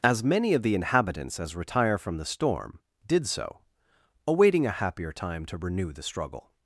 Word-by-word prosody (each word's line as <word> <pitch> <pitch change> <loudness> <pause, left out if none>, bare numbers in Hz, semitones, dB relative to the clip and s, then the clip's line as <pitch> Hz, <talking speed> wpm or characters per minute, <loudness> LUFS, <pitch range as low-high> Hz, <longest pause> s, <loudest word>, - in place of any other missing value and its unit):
As 120 -2 +5
many 200 - +4
of 135 - +1
the 110 -2 +2
inhabitants 90 - +1
as 85 -1 -7
retire 105 +4 +1
from 85 -5 -6
the 80 - -8
storm - - -2 0.3
did 170 -2 +2
so, - - -4 0.7
awaiting 175 0 +6
a 120 - 0
happier 90 -3 -4
time 85 -1 -7
to 90 - -9
renew 90 -1 -4
the - - -15
struggle. - - -8
95 Hz, 180 wpm, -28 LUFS, 85-130 Hz, 0.7 s, awaiting